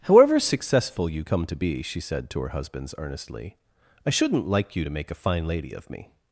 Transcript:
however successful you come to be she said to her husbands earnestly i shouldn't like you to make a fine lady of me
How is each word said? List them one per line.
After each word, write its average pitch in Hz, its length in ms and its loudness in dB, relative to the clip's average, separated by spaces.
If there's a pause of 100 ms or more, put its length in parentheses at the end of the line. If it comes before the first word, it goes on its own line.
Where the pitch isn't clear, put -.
however 277 340 8
successful - 680 0
you 78 140 -6
come 85 220 0
to 82 100 -8
be 76 260 -2
she - 180 -8
said 67 320 -6
to - 100 -4
her 65 80 -4
husbands 69 480 -8
earnestly 69 600 -10 (480)
i - 40 2
shouldn't 151 380 0
like 101 280 0
you 85 100 -2
to 73 80 -4
make 73 200 -6
a 85 60 -6
fine 87 300 -2
lady 80 260 -4
of - 180 -14
me - 200 -14 (220)